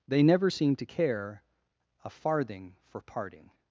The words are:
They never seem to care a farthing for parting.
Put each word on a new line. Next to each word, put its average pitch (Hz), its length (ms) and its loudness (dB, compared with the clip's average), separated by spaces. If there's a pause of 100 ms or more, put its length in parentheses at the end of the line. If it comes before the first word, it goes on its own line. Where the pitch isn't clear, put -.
They 143 160 4
never 180 260 6
seem 143 300 0
to 117 80 -10
care 104 600 -6 (600)
a - 60 -12
farthing 110 760 -6
for - 180 -14
parting. 92 500 -12 (200)